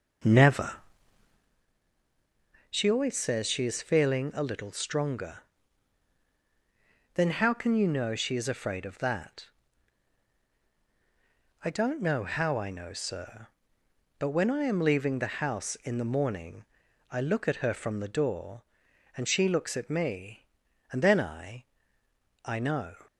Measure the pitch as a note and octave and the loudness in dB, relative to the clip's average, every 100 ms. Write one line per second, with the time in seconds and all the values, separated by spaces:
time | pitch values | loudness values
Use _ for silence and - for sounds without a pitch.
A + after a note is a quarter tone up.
0 | _ _ A2 A#2 C#3 - - - - _ | _ _ 6 10 10 6 -6 -10 -20 _
1 | _ _ _ _ _ _ _ _ _ _ | _ _ _ _ _ _ _ _ _ _
2 | _ _ _ _ _ _ _ - G#3 A#3 | _ _ _ _ _ _ _ 0 2 4
3 | C#4 - - A2+ A2 - B2 - - D#3+ | 0 -2 -2 0 -2 -2 -2 -2 2 4
4 | C#3+ C3 C#3 - C#3+ G#2 G2+ - - D3+ | 4 2 -2 -4 -4 -4 -8 -8 -4 -2
5 | D3 A#2+ F2 - _ _ _ _ _ _ | -2 -4 -8 -12 _ _ _ _ _ _
6 | _ _ _ _ _ _ _ _ _ _ | _ _ _ _ _ _ _ _ _ _
7 | _ - F3 D3+ A3+ A#3 A#3+ A3+ F#3+ C#3+ | _ 2 2 4 2 2 2 4 4 2
8 | A#2 A2 - B2+ A#2 A#2+ A2+ F#2 F#2+ - | 0 -2 -2 -2 -2 -4 -4 -6 -8 -4
9 | C3 G#2 D#2 - - _ _ _ _ _ | -4 -4 -8 -18 -20 _ _ _ _ _
10 | _ _ _ _ _ _ _ _ _ _ | _ _ _ _ _ _ _ _ _ _
11 | _ _ _ _ _ _ E3 D#3 A#3 D#4 | _ _ _ _ _ _ -6 0 -2 0
12 | F3 C#3 F#2+ C#3 E3 B2+ G2 F2+ F2 F#2 | 0 0 -2 -2 0 0 -2 -8 -10 -10
13 | - F#2 F2+ A2 A2+ _ _ _ _ _ | -8 -8 -12 -16 -20 _ _ _ _ _
14 | _ _ C#3+ D3+ G#3 C#4+ C#4+ F#3+ D#3+ C#3+ | _ _ -2 0 0 0 0 2 4 4
15 | C#3 C3 A#2+ - D3 G#2+ - - - A#2+ | 2 -2 -4 -4 -4 -2 -6 -8 -6 -4
16 | A#2 C3+ C#3 F#2+ E2 G2 - _ _ _ | 0 0 0 -2 -10 -16 -20 _ _ _
17 | _ B2+ C#3 A3 - C#3 B2 G#2 A2+ G#2+ | _ -4 -2 0 -2 0 -2 -2 -4 -4
18 | G2+ D3+ C#3 F2 F2 A#2 _ _ _ _ | -2 0 0 -2 -10 -16 _ _ _ _
19 | _ - B2 - F#3+ E3+ - C3 - D#3+ | _ -8 -2 2 2 2 -2 -8 -4 -2
20 | D#3+ F#2 F#2+ A2+ _ _ _ _ _ B2+ | -2 -4 -12 -20 _ _ _ _ _ 2
21 | F3 G3+ F2+ D#2 F2 B2 _ _ _ _ | 4 4 0 -8 -14 -16 _ _ _ _
22 | _ _ _ _ - A2+ B2+ D3+ E2+ - | _ _ _ _ -6 -2 -2 -2 -4 -12
23 | - | -20